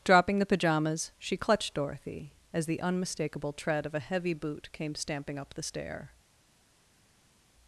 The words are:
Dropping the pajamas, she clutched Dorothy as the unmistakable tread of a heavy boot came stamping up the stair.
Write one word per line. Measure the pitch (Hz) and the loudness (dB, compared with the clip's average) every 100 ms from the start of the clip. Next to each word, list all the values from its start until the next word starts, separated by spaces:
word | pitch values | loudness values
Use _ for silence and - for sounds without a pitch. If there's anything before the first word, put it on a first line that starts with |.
Dropping | - 180 180 202 | 10 8 8 2
the | 196 | 4
pajamas, | 185 170 156 156 160 - - | 4 4 4 2 0 -4 -8
she | - 185 | -6 -2
clutched | - 208 - | 4 2 2
Dorothy | - 143 143 - 160 147 - - | -2 -4 -6 -10 -10 -12 -18 -6
as | 170 | -4
the | 160 165 | -2 -2
unmistakable | 180 185 185 - 151 143 147 | 0 0 -2 -2 -4 -4 -6
tread | - - 151 | -4 -2 -2
of | 147 | -2
a | 151 | -6
heavy | 120 185 175 | -2 -2 0
boot | 156 156 147 - | -2 -4 -6 -10
came | - 156 | -6 -6
stamping | 151 - 143 143 143 | -4 -4 -4 -4 -8
up | 139 | -8
the | - | -8
stair. | 156 151 143 80 - - _ _ _ _ _ _ _ _ _ _ _ _ _ _ | -6 -6 -6 -8 -12 -18 _ _ _ _ _ _ _ _ _ _ _ _ _ _